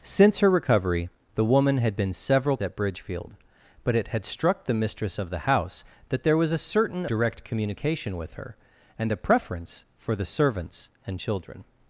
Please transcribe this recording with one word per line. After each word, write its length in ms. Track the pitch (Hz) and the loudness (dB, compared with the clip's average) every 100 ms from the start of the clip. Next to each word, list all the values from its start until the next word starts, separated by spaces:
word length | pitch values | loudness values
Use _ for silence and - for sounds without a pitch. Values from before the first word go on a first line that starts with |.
Since 360 | - - 202 - | -2 6 6 8
her 100 | 202 | 4
recovery 640 | 180 - 110 90 87 87 _ _ | 4 4 2 4 -2 -2 _ _
the 100 | - | -2
woman 320 | 110 135 139 139 | 4 4 4 2
had 180 | 117 | 0
been 180 | 101 95 | 0 -2
several 440 | 92 - 135 135 135 | -2 2 2 2 -2
at 140 | 95 | -4
Bridgefield, 560 | - 101 90 - 87 - - _ _ _ - | -2 -4 -4 -8 -8 -8 -18 _ _ _ -6
but 120 | - | 0
it 140 | 117 - | 0 0
had 160 | 113 | -4
struck 400 | - - 165 - | -4 -2 0 0
the 100 | - | -2
mistress 440 | 110 110 - 104 - | 0 0 -2 -6 -4
of 120 | 90 | -6
the 100 | 87 | -4
house 440 | 135 131 82 - - - - | 0 0 0 -8 -10 -20 -6
that 160 | 131 | -2
there 120 | 156 160 | 2 2
was 160 | 160 | 2
a 60 | 160 | -2
certain 480 | - 214 220 180 170 | 0 0 0 -2 -2
direct 380 | 110 117 - | 0 0 -2
communication 720 | - 113 104 101 147 160 - 90 | -6 -2 -2 -2 -4 -4 -4 -6
with 180 | 80 | -8
her, 220 | - - - _ _ _ - | -10 -14 -16 _ _ _ -4
and 140 | 113 | -2
a 40 | 107 | -2
preference 680 | - 240 - 87 85 - - _ | 2 2 2 -8 -8 -14 -18 _
for 180 | - 101 | -6 -4
the 100 | 95 | -2
servants 640 | - 147 101 80 - - _ - | 2 2 0 -8 -12 -14 _ -10
and 140 | 92 | -8
children. 440 | - 98 - 58 - _ | -4 -4 -6 -18 -18 _